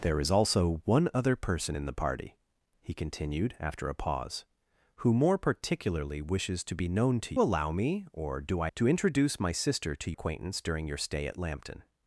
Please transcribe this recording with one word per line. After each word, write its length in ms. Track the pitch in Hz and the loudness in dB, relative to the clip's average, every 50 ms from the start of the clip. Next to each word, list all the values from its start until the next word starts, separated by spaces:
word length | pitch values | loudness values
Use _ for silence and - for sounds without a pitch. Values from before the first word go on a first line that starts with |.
"There 180 | - 87 76 76 | 2 2 2 2
is 120 | 71 76 | 2 4
also 500 | 92 101 110 - - 101 90 85 82 78 - | 6 6 6 6 4 4 4 4 2 0 2
one 240 | - 107 143 175 - - | 4 6 6 6 4 2
other 220 | 127 120 135 127 | 2 2 2 0
person 420 | - - - 90 78 - - 78 | 2 0 -2 0 0 0 -4 -4
in 120 | 76 71 | -2 -4
the 120 | 69 67 - | -4 -2 -2
party," 400 | 78 69 64 62 - - _ _ _ _ _ _ _ _ _ _ | 0 0 0 -2 -6 -12 _ _ _ _ _ _ _ _ _ _
he 140 | _ - - | _ -10 -6
continued 600 | - 87 76 - - 78 73 73 78 98 127 - - | -4 -6 -6 -4 -6 -4 -2 0 0 0 -2 -2 -4
after 300 | 80 76 - - - 71 | -6 -6 -4 -4 -6 -6
a 80 | 69 | -4
pause, 480 | - - 80 73 65 62 - - - - _ _ _ _ _ _ _ _ _ _ - | -4 -2 -2 -2 -2 -4 -8 -10 -12 -12 _ _ _ _ _ _ _ _ _ _ 0
"who 140 | - 123 | 2 4
more 260 | 113 120 143 175 196 190 | 4 6 6 4 2 2
particularly 840 | - 156 127 _ - - 175 - - 104 87 78 71 71 73 76 | 2 0 -2 _ -2 -4 -4 -2 0 -2 0 0 -2 -4 -4 -6
wishes 400 | 76 78 92 95 - - 92 87 - | -2 -2 -2 0 0 -2 -4 -4 -4
to 100 | - 90 | -6 -4
be 120 | 80 90 85 | -2 -2 0
known 320 | 90 104 120 131 127 117 | 2 2 2 2 2 0
to 120 | - - 147 262 | -2 -2 2 2
allow 320 | 226 139 92 78 76 76 | 2 4 2 2 0 0
me, 360 | 80 90 107 143 185 208 196 165 | 0 0 0 0 0 -2 -6 -10
or 300 | - 82 78 71 67 69 | -8 -6 -4 -4 -4 -6
do 200 | 73 71 92 87 | -2 -2 -2 0
I 100 | 80 80 _ | 0 -2 _
to 140 | - 120 120 | 2 2 2
introduce 520 | 170 175 - 190 131 139 139 143 - - | 4 4 2 2 2 2 2 2 0 0
my 120 | 98 87 | -2 -2
sister 440 | 85 - - 147 131 - - 82 73 | 0 0 -2 -2 -2 -2 -4 -4 -6
to 160 | - - - | -4 -6 -6
acquaintance 520 | 78 - - 85 78 - - 90 95 - | -6 -4 -4 -4 -4 -4 -6 -8 -8 -6
during 240 | _ 87 82 78 80 | _ -2 -2 -2 -2
your 120 | 76 71 71 | -4 -4 -6
stay 280 | - - - 73 73 | -4 -4 -4 -4 -4
at 100 | 71 - | -4 -6
Lambton?" 460 | - 90 82 76 69 - - - - - _ _ _ _ | -4 -6 -6 -6 -6 -10 -12 -14 -14 -16 _ _ _ _